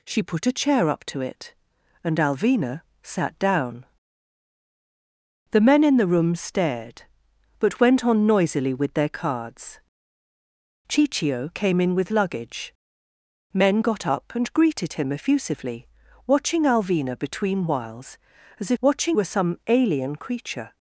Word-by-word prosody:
She 220 - -2
put 165 +4 -5
a - - +4
chair 265 - +2
up 150 - -4
to 135 - -6
it, 130 - -9 0.5
and 165 -2 -2
Alvina 150 - 0 0.2
sat 175 -3 -5
down. 130 -11 -1 1.7
The 215 - +5
men 280 +6 +7
in 285 -4 +5
the 220 -5 +3
room 170 -1 +2
stared, 130 - -4 0.6
but 210 - 0
went 250 0 +5
on 220 -3 +4
noisily 160 -11 +2
with 140 +2 -3
their 150 -1 0
cards. 125 - -7 1.1
Ciccio 155 - 0
came 190 -3 +1
in 180 0 +1
with 185 +1 -1
luggage. 190 - -3 0.8
Men 195 +2 +4
got 225 -2 -2
up - - -3
and 240 0 -2
greeted 315 - +2
him 145 -3 -3
effusively, 145 - -3 0.4
watching 290 +5 +2
Alvina 180 - +1
between 190 +5 -3
whiles 125 -4 -6 0.4
as 205 +2 -5
if 245 - +1
watching 285 +5 +2
were 210 -11 +2
some 175 -1 -2
alien 165 - +1
creature. 245 - -8
185 Hz, 135 wpm, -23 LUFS, 145-240 Hz, 1.7 s, men